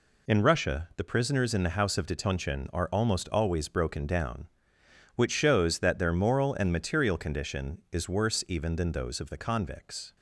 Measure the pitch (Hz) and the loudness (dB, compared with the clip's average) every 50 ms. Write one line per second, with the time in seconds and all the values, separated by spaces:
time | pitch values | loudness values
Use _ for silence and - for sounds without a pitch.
0 | _ _ _ _ _ - 110 104 104 139 165 - - 85 69 73 82 - - - | _ _ _ _ _ 4 4 6 6 6 4 4 0 -2 -2 -2 -4 -8 -8 -8
1 | - - - 113 123 120 143 131 123 117 113 98 90 85 85 104 101 98 - - | -6 -2 0 0 0 2 0 0 0 2 2 2 0 0 2 0 0 0 0 -2
2 | 90 - 90 - - 104 95 87 - - 69 69 65 - - 87 87 - - 101 | -2 -2 -6 -2 0 -2 -2 0 -2 -4 -4 -4 -6 -6 -4 -4 -2 0 0 0
3 | 117 117 95 87 - - - 101 110 95 87 80 76 - - 92 82 76 - 76 | 2 2 0 0 0 0 2 2 2 2 2 0 -2 -2 0 0 0 0 -2 -4
4 | 71 76 90 87 78 60 60 65 69 - _ _ _ _ _ _ _ _ - - | -2 0 0 0 0 -2 -6 -10 -14 -16 _ _ _ _ _ _ _ _ -20 -20
5 | - - _ - 120 120 - - - 151 139 101 85 85 82 - - 90 80 - | -20 -8 _ 2 2 2 2 2 4 6 6 6 4 2 2 2 2 2 2 2
6 | 92 85 85 87 98 113 127 139 139 139 - - 101 90 85 85 - - - 156 | 0 2 2 2 2 2 2 2 0 -2 0 0 0 0 0 0 -2 -2 -2 0
7 | 139 107 85 78 - 80 71 73 67 - - 69 67 69 82 - _ _ - 85 | 2 2 0 -2 -2 -4 -4 -4 -4 -4 -6 -6 -6 -6 -8 -10 _ _ -6 -4
8 | - - 90 104 110 110 - - - - 92 78 73 82 82 80 87 85 76 69 | -4 -2 -2 0 0 0 0 -4 -4 -4 -4 -4 -2 -2 -2 0 0 0 0 -2
9 | 64 62 62 - - - - - - - 117 113 95 - - - _ - - - | -4 -6 -6 -8 -8 -8 -10 -8 -4 -4 -2 -2 -2 -4 -8 -14 _ -14 -14 -14
10 | - - _ _ | -14 -14 _ _